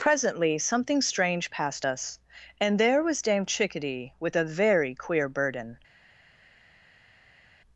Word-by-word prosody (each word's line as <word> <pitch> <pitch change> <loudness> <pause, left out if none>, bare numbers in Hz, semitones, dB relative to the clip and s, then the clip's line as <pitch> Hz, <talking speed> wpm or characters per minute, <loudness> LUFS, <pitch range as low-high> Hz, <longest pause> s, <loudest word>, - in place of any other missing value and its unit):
Presently 220 - +2
something 245 - +1
strange 180 -6 +1
passed 145 -3 -4
us 130 - -4 0.4
and 205 0 +1
there 260 +7 +5
was 325 -4 0
Dame 200 -3 +1
Chickadee 145 - -3
with 170 +1 -2
a 165 - +2
very 155 -6 +2
queer 155 -3 -1
burden. 130 -4 -4
170 Hz, 115 wpm, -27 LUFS, 140-215 Hz, 0.4 s, there